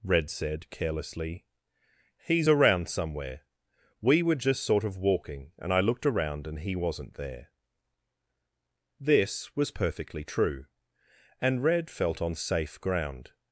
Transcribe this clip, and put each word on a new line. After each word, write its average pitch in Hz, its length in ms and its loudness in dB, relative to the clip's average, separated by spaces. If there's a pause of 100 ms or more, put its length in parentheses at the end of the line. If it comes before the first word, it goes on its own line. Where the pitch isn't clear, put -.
Red 85 280 2
said, 78 400 -4
carelessly, 82 720 -6 (800)
"He's 160 240 2
around 117 400 6
somewhere. 73 540 -6 (580)
We 147 220 4
were 165 140 2
just 135 280 0
sort 104 200 2
of 95 140 -4
walking 82 600 0
and 92 160 -2
I 92 60 6
looked 113 260 0
around 76 400 -2
and 76 140 -8
he 92 160 -4
wasn't 82 400 -4
there." 64 340 -10 (1500)
This 135 560 2
was 143 160 0
perfectly 78 520 -4
true, 76 420 -2 (760)
and 127 220 0
Red 165 260 0
felt 85 320 -2
on 85 140 -2
safe - 440 -4
ground. 76 520 -4 (200)